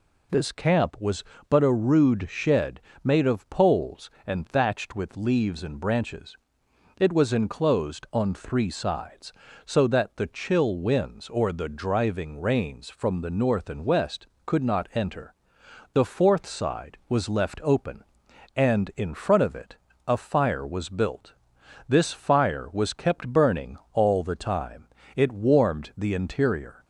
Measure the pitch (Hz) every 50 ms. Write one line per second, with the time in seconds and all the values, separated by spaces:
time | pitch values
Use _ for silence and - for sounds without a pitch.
0 | _ _ _ _ _ _ 170 139 127 - - - - 156 156 147 113 85 - -
1 | 104 101 98 - - - - - - _ 143 147 147 135 127 113 107 123 151 160
2 | 147 131 120 101 123 120 - - - - 147 113 78 67 64 - _ - - -
3 | - 131 143 160 143 131 117 101 _ _ - - 190 185 139 92 69 62 - -
4 | - - _ _ _ - 95 90 80 _ - 139 123 110 104 - - _ - 101
5 | 92 85 - 98 104 117 127 123 110 104 90 80 90 82 73 71 85 101 113 120
6 | 110 - - - - - - _ _ _ _ _ _ _ _ _ _ _ _ _
7 | 190 185 170 160 147 113 123 117 110 98 - - 156 156 131 92 78 76 76 -
8 | - - - 117 107 98 90 - - - 127 127 113 90 - - - 101 82 -
9 | - - - - - - _ _ - - - - _ - - 151 139 120 127 127
10 | 107 - _ - 101 90 - - - - 185 175 147 117 92 87 85 107 139 131
11 | 80 64 60 107 - - - 120 113 98 87 82 82 76 76 76 92 95 95 110
12 | 120 110 92 92 82 78 76 73 82 107 131 127 92 73 65 60 69 - - _
13 | - 107 95 87 82 85 85 98 120 127 120 92 - - 76 73 78 117 165 165
14 | 95 - - - - _ _ _ _ - 165 160 131 120 107 92 87 - - 117
15 | 104 90 - - 76 - _ _ _ _ _ _ _ - - - - _ _ 139
16 | 123 - - - 175 196 202 175 - - - - 101 76 62 57 64 76 - _
17 | _ _ 120 117 98 101 104 104 98 87 - - - 147 139 - _ 73 69 -
18 | - _ _ _ _ _ - - - _ _ 135 135 127 113 104 98 - - -
19 | 104 85 73 - - - 202 202 139 87 69 62 - _ - _ _ _ _ _
20 | _ - 123 - - - - 151 143 123 85 67 69 71 85 92 85 85 95 92
21 | 113 90 65 - - - _ _ _ _ _ _ _ - - - - - 123 160
22 | 170 - - - - - 143 143 139 104 76 69 62 69 87 101 107 101 - -
23 | - 175 170 - - 123 123 156 151 127 95 76 65 62 71 - _ _ _ 113
24 | 107 104 101 95 85 90 87 - - 110 98 82 67 58 - 71 - _ _ _
25 | - - - 127 139 127 117 101 107 123 147 147 120 95 80 76 73 - _ -
26 | 104 104 98 90 95 90 - - 139 127 101 76 67 60 - - _